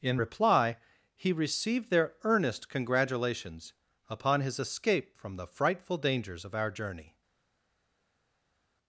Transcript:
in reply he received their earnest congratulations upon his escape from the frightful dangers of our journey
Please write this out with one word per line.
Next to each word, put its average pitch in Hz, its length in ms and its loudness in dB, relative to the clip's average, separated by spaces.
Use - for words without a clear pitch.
in 127 180 0
reply 123 640 4
he 185 140 0
received 208 580 -2
their 165 220 4
earnest 202 440 2
congratulations 123 1040 -2
upon 139 320 0
his 131 180 -4
escape - 580 -2
from 98 200 -10
the 90 100 -8
frightful 180 500 -2
dangers 120 480 -2
of 104 120 -10
our 107 160 -2
journey 90 440 -8